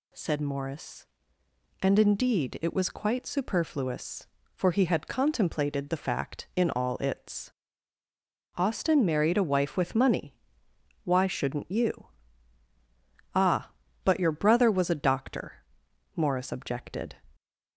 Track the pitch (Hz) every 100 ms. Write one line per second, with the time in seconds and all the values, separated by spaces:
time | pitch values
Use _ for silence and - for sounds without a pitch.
0 | _ - - 151 147 139 135 143 - -
1 | - _ _ _ _ _ _ _ 190 202
2 | 208 208 254 214 131 - - - 151 -
3 | 208 247 - - 262 180 165 - 131 123
4 | - - - _ _ - 185 180 165 160
5 | - - 294 302 175 - 147 143 143 160
6 | - 123 - - - - 180 - 127 123
7 | 135 - - - - _ _ _ _ _
8 | _ _ _ _ _ - 190 220 - 311
9 | 190 151 156 196 165 139 139 - 180 220
10 | 262 143 143 _ _ _ _ _ _ _
11 | - 180 190 - 135 143 - 208 240 -
12 | - _ _ _ _ _ _ _ _ _
13 | _ _ _ 190 185 135 - _ _ _
14 | - 180 170 156 202 226 240 185 175 160
15 | 139 131 - - - - _ _ _ _
16 | _ - 151 131 127 127 - 120 - -
17 | - - - _ _ _ _